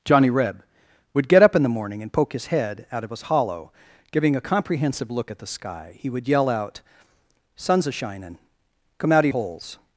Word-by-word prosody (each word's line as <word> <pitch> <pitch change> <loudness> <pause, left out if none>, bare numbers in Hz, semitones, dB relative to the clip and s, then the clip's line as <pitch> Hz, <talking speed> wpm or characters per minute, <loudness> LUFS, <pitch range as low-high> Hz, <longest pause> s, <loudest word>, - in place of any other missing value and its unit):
Johnny 140 -3 +6
Reb 130 -1 -1 0.5
would 140 -1 +1
get 185 +6 +9
up 210 -2 +8
in 170 - +5
the 130 - +2
morning 105 -2 -5
and 110 - -11
poke 150 -2 0
his 130 -4 -7
head 120 - -3
out 115 -2 -6
of 115 - -9
his 115 -1 -11
hollow; - - -1 0.4
giving 155 -2 +2
a 130 - -3
comprehensive 150 - -2
look 120 -2 -5
at 105 - -12
the - - -15
sky 85 -1 -10
he 135 - -6
would 125 0 -7
yell 140 -2 +3
out: 105 -4 -4 0.7
"Sun's 185 -1 +1
a 140 - -3
shinin', 95 -7 -9 0.6
come 155 - 0
out 155 -1 +6
of - - +3
holes!" 120 - -5
130 Hz, 205 wpm, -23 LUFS, 110-150 Hz, 0.7 s, get